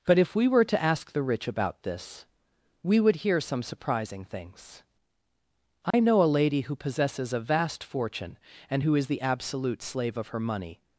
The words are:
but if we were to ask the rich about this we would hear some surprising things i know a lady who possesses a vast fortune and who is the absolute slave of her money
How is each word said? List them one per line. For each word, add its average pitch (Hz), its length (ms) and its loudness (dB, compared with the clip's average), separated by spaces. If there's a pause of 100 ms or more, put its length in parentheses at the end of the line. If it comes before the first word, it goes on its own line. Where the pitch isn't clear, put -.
but 175 120 6
if 180 180 2
we 233 120 4
were 247 180 6
to - 160 0
ask 160 300 0
the 147 100 -2
rich 127 260 -2
about 101 360 -4
this - 420 -8 (580)
we 202 160 4
would 214 180 4
hear 180 220 0
some 131 220 -4
surprising 110 640 -6
things - 560 -14 (1040)
i 226 140 2
know 226 240 6
a 151 120 4
lady 147 260 4
who 143 140 -4
possesses 135 560 -2
a 123 80 -2
vast 151 440 -2
fortune 110 560 -6 (320)
and 139 100 0
who 151 160 2
is 139 120 0
the 147 120 -2
absolute 131 600 -4
slave 120 340 -4
of 113 140 -6
her 113 100 -6
money 101 400 -4 (180)